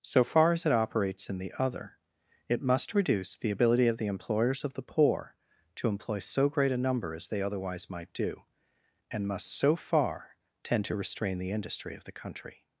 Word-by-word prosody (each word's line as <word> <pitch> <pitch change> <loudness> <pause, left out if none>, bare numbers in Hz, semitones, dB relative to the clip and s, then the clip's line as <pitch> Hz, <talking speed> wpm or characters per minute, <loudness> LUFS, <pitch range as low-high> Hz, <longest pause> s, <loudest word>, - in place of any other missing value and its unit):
So 130 -3 +4
far 160 +6 +5
as 170 0 0
it - - +4
operates 105 -4 +1
in 95 - -4
the 95 0 -8
other, 130 -1 -3 0.5
it 120 - 0
must 130 - +1
reduce 105 - +1
the 110 - -2
ability 120 +4 +4
of 115 -1 +1
the 110 - -3
employers 110 +6 -1
of 140 -2 -4
the - - -7
poor, 150 -2 +1 0.4
to - - -2
employ 105 0 -3
so 135 +9 +2
great 140 -1 +1
a 130 - 0
number 125 -9 -1
as 80 - -5
they 105 -2 -3
otherwise 95 -3 -3
might 85 -2 -10
do, - - -4 0.7
and 100 -2 -4
must 100 -2 +3
so 145 +3 +4
far 170 - -1 0.3
tend 115 -4 0
to - - -2
restrain 100 -1 0
the 90 +1 -5
industry 105 -4 -4
of - - -17
the - - -14
country. - - -13
110 Hz, 195 wpm, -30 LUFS, 100-130 Hz, 0.7 s, far